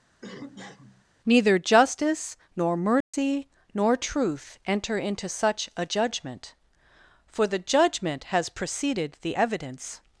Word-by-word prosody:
Neither 230 -4 +6
justice, 270 - +4 0.2
nor 170 -1 +1
mercy, 275 +8 0 0.2
nor 215 +3 +3
truth, 250 - -3
enter 205 +2 -1
into 195 0 -4
such 215 +3 -1
a 175 - -2
judgment, 175 - -4 0.7
for 215 -2 0
the 195 -1 -2
judgment 195 - +1
has 175 -3 +1
preceded 185 - -4
the 165 - -4
evidence. 155 - -3
205 Hz, 105 wpm, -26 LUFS, 175-245 Hz, 0.7 s, Neither